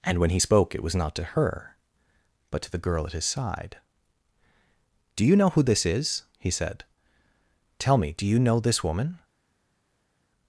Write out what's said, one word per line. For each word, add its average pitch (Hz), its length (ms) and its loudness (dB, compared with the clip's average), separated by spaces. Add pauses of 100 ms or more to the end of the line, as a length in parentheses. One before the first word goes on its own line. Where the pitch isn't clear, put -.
And 90 160 0
when 85 120 4
he 92 80 2
spoke 101 380 2
it - 80 -6
was 90 120 -4
not 82 220 -2
to 85 60 -6
her, - 540 -4 (720)
but 73 120 -6
to - 80 -14
the 87 80 -8
girl 82 280 -2
at 80 60 -10
his 80 120 -6
side. 98 520 -6 (1400)
"Do 101 100 0
you 170 100 6
know 202 160 4
who 151 120 2
this 120 220 2
is?" 101 400 -2 (140)
he 92 120 -4
said. - 340 -6 (920)
"Tell 135 180 4
me, 76 160 0
do 101 120 -8
you 107 140 2
know 120 220 2
this 117 220 0
woman?" 110 360 -4 (1300)